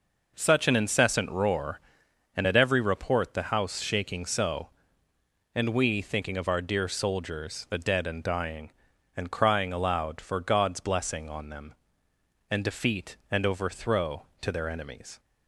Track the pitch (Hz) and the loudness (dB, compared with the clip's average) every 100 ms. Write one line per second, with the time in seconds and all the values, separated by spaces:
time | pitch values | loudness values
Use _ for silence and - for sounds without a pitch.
0 | _ _ _ - - 156 - 120 107 - | _ _ _ -4 4 4 6 2 4 4
1 | 120 - 92 90 101 85 76 - _ _ | 4 4 -2 2 2 2 -2 -10 _ _
2 | _ _ _ - 95 101 127 131 107 92 | _ _ _ 0 4 6 6 4 2 0
3 | - 127 92 - 90 110 95 - - 104 | 2 2 2 -4 -2 -2 -2 -4 0 0
4 | 98 90 85 - 95 76 - _ _ _ | -2 -8 -4 -2 0 -2 -8 _ _ _
5 | _ _ _ _ _ - 117 117 127 104 | _ _ _ _ _ -2 0 2 2 0
6 | - 107 92 95 87 90 90 101 92 - | -2 -4 -2 -4 0 -2 0 -2 -2 -2
7 | 104 95 85 78 78 - - 87 104 95 | -2 -2 -4 -8 -10 -12 -8 -4 0 0
8 | 87 82 85 87 82 80 78 _ _ _ | 0 -4 -2 -2 -4 -8 -14 _ _ _
9 | _ - 90 - 110 104 92 90 92 87 | _ -10 -8 2 4 4 0 -2 0 0
10 | 78 76 - 95 85 104 98 90 101 92 | -2 -8 -6 -6 2 2 2 -2 -2 -2
11 | - 80 78 76 76 73 76 - _ _ | -2 -8 -8 -10 -10 -12 -14 -20 _ _
12 | _ _ _ _ _ 104 104 - 127 101 | _ _ _ _ _ 0 0 0 0 0
13 | - - _ 101 98 92 95 - - 107 | -8 -20 _ 0 2 0 -4 -4 0 2
14 | 82 71 - _ - 85 80 80 71 64 | 0 -4 -14 _ -4 -2 -4 -6 -8 -14
15 | - - _ _ | -16 -20 _ _